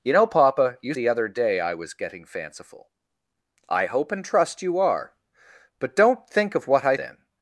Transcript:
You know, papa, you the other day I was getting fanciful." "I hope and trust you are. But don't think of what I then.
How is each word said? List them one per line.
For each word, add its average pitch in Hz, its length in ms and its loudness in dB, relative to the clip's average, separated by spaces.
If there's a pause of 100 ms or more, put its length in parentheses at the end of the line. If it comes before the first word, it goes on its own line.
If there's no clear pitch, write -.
You 127 100 0
know, 202 120 6
papa, 135 560 2
you 135 140 -6
the 120 140 0
other 117 200 0
day 101 320 0
I 85 140 -4
was 85 200 -10
getting 87 300 -10
fanciful." - 680 -16 (760)
"I 92 180 0
hope 135 240 -4
and 190 140 -8
trust - 380 -2
you 180 160 -4
are. 110 360 -2 (640)
But 127 160 -8
don't 240 340 2
think - 260 -2
of - 120 -2
what 135 180 2
I 135 120 2
then. 123 220 -12 (240)